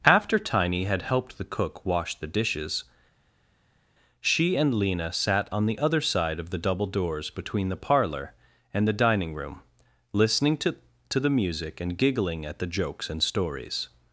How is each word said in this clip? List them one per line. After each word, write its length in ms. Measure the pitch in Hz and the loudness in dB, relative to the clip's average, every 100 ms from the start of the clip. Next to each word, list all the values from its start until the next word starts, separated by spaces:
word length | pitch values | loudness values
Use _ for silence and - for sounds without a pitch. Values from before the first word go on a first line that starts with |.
After 340 | - 190 - 214 | 8 6 4 0
Tiny 460 | - 104 90 90 | 2 2 4 2
had 180 | 95 95 | 2 0
helped 340 | - 131 127 - | 2 0 -2 -10
the 80 | |
cook 400 | 95 - 85 - | -6 -2 -2 -2
wash 300 | 95 87 85 | 0 0 0
the 120 | - 78 | -8 -4
dishes, 580 | 104 113 - 78 - - _ _ _ _ _ _ _ _ _ _ _ _ _ | -2 -2 -2 -4 -6 -8 _ _ _ _ _ _ _ _ _ _ _ _ _
she 360 | - - 170 180 | -2 2 2 2
and 160 | 147 | 2
Lena 400 | 113 98 90 82 | 2 2 0 -2
sat 340 | - - 98 - | -2 0 0 0
on 140 | 104 107 | 0 0
the 120 | 107 | 0
other 220 | 151 156 | 0 0
side 400 | - 92 82 80 | 0 0 0 -2
of 80 | 82 | -4
the 100 | 87 | -2
double 280 | 95 92 101 | -2 0 -2
doors 420 | 98 87 78 78 | -2 -2 -4 -6
between 400 | - - 107 95 | -10 -4 -2 -2
the 80 | 92 | -4
parlor 580 | - 143 98 71 69 _ _ _ _ | -2 -2 0 -4 -8 _ _ _ _
and 160 | 101 107 | 0 0
the 60 | |
dining 400 | 104 117 104 82 | 2 2 2 -2
room, 260 | 76 71 71 - _ _ _ _ | -6 -8 -10 -18 _ _ _ _
listening 440 | 101 110 - 147 151 | 2 2 4 2 2
to 180 | - - _ _ _ | -2 -4 _ _ _
to 100 | 131 | 0
the 100 | 143 | 2
music 500 | 135 92 80 78 - | 2 2 -2 -8 -6
and 160 | 87 87 | -6 2
giggling 480 | 135 120 92 82 | 2 2 -2 -4
at 140 | 73 - | -8 -6
the 80 | 90 | -4
jokes 420 | 85 80 - - | -2 -2 -4 -8
and 140 | 82 | -2
stories. 680 | - 107 85 69 58 - - _ _ | 0 0 -2 -4 -8 -8 -10 _ _